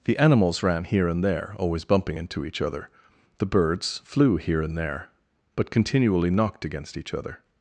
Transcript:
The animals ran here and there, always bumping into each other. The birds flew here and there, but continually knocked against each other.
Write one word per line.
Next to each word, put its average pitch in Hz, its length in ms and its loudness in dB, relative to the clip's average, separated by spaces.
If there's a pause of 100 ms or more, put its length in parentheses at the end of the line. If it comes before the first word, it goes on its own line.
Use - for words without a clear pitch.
The 123 120 0
animals 120 460 4
ran 90 220 0
here 92 220 2
and 85 160 0
there, 98 340 -2
always 82 280 -2
bumping 92 340 2
into 80 300 -6
each 80 160 -8
other. 76 280 -4 (500)
The 107 60 0
birds 95 600 0
flew 135 320 2
here 80 240 0
and 80 160 -4
there, 76 320 -6 (460)
but - 160 -2
continually 104 600 2
knocked 104 340 -2
against 73 320 -10
each - 160 -10
other. 69 280 -10 (200)